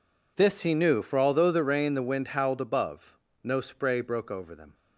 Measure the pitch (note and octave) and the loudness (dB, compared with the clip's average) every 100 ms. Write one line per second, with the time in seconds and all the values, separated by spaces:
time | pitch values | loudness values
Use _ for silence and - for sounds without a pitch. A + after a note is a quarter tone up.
0 | _ _ _ - G3 - E3+ D#3 E3+ A#2 | _ _ _ 2 2 2 -2 2 2 2
1 | - C3+ C3+ C#3 F3 E3 C#3 C#3+ D3 C#3 | 0 2 2 4 4 2 0 0 0 -2
2 | B2 C3+ C3 C#3 C3+ C3 A#2+ C3+ F2+ D2 | -2 -4 -4 -2 -2 -2 -2 -2 -2 -8
3 | - _ _ _ A#2 C3+ - - C3+ B2 | -20 _ _ _ -4 -4 -6 -6 -2 -2
4 | A#2+ A#2 A2 G2 E2+ D#2 D2+ _ _ | -4 -6 -6 -10 -10 -16 -20 _ _